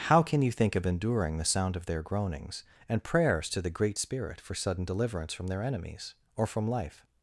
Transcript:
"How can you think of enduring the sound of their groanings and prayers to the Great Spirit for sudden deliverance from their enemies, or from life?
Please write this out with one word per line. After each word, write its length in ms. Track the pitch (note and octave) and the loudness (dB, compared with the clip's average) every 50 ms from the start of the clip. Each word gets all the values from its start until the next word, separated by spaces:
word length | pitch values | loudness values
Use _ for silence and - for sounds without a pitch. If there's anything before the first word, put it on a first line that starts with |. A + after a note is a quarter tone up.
| - | 4
"How 180 | - D3+ E3 D#3+ | 6 6 6 6
can 180 | - - D3 | 6 2 4
you 100 | C3+ B2 | 4 2
think 240 | A2 - A#2 G2+ - | 4 4 2 4 4
of 120 | G2 F2+ | 2 2
enduring 500 | F#2 F2+ E2+ G2+ A2+ A#2+ A2+ F2+ D#2 D#2 | 2 2 2 0 0 2 2 2 0 0
the 80 | D#2+ D#2+ | 0 0
sound 300 | - - F#2+ F#2+ F#2 F2+ | 0 2 2 0 0 -2
of 100 | F2 E2 | -4 -4
their 160 | - E2+ D#2 | -2 -4 -4
groanings 640 | D#2 - G2 G#2 G#2 F#2+ D#2 C#2+ - - - - - - - - - - | -2 -2 -2 0 0 -2 -2 -6 -8 -10 -12 -14 -16 -18 -20 -20 -4 -2
and 140 | A#2 A2+ - | -2 -2 0
prayers 480 | - - E3 E3+ C#3+ F#2 D#2+ E2 - | 2 2 4 4 4 4 2 0 -4
to 100 | - G2 | -4 -2
the 80 | F2 F2 | -2 -4
Great 300 | E2 - G#2+ G#2+ G2+ | 0 0 0 0 0
Spirit 420 | - - - B2+ C3 A2 D#2 - - | -4 -6 -6 -6 -6 -6 -8 -8 -12
for 160 | - - F#2 | -10 -8 -8
sudden 300 | - - G2+ F2+ F2+ F#2 | -4 -2 -2 -2 -2 -2
deliverance 480 | F2+ F#2 G2+ A#2+ A#2+ G#2+ E2+ D#2+ D#2 | -2 0 -2 -2 -2 -2 -4 -6 -6
from 160 | - - F#2 F#2 | -8 -6 -4 -4
their 120 | F#2 F#2+ | -4 -2
enemies, 540 | G#2+ C3+ C3+ F#2 E2+ D#2+ - - - - - _ _ _ _ | -2 -2 -4 -4 -6 -8 -12 -12 -14 -16 -16 _ _ _ _
or 100 | - A2+ | -4 -2
from 220 | - - A2+ G#2+ A2 | -2 0 -2 -2 -2
life? 360 | A#2+ A#2+ D#2+ D2 - - _ _ _ _ | -2 -2 -4 -6 -10 -16 _ _ _ _